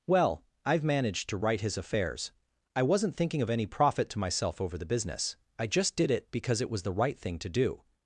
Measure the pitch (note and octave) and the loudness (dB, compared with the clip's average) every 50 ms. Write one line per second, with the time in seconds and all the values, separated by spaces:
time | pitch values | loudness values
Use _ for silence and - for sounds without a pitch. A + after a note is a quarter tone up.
0 | _ - F3+ F#3 E3+ G#2+ D#2+ - _ _ _ _ _ C3+ D#3 E3+ D3 D#3 C#3+ C#3 | _ 4 4 4 4 4 2 -2 _ _ _ _ _ 0 2 2 2 2 2 2
1 | C3 A2 F2 - - - A2 F#2+ G#2 A2 A2+ G2 G#2+ G#2 - G2 F2 - - A2 | 2 0 0 -2 -6 -4 -4 0 0 0 0 0 -2 -2 -4 -4 -4 -2 0 0
2 | F#2 D#2 B1 - - - _ _ _ _ _ _ _ _ _ C3 C3 C3 F#3 G3+ | 0 0 -4 -6 -10 -10 _ _ _ _ _ _ _ _ _ 0 2 2 2 2
3 | A3 F#3+ C#3 - E3+ D#3+ - D3+ A#2+ G#2 A#2 A#2 A2 G2 - - D3 C#3+ - - | 0 -2 -2 -2 -2 -2 0 -2 0 0 0 0 -2 -4 2 4 4 4 4 2
4 | A#2 - - G#2+ G2 F2 - - - F2 - - G2 F2 F2+ E2+ - D#2+ A#2 A#2+ | -2 -2 -2 -2 -2 -2 -2 -2 -2 -2 -2 -4 -6 -4 -4 -6 -4 -2 -2 -2
5 | A2+ E2+ B1+ - - - - _ _ _ _ - A#2 G#2 - F3 G3 - _ - | -2 -4 -4 -4 -6 -6 -6 _ _ _ _ -8 -4 0 0 0 0 0 _ 0
6 | E3 D3 B2 G#2 - _ - A#2+ - - A#2+ G#2+ B2 - A2+ G2 F2 G2+ F2+ G2 | 2 2 2 0 -2 _ -6 -4 -2 0 0 0 0 -2 -4 -4 -2 -2 0 2
7 | A#2+ D3 - - - F#2+ E2+ E2 - F2+ D#2+ A#2+ C3 G2 - - _ _ _ _ | 0 0 0 -6 -6 -6 -6 -4 -6 -2 0 2 2 2 0 -4 _ _ _ _
8 | _ | _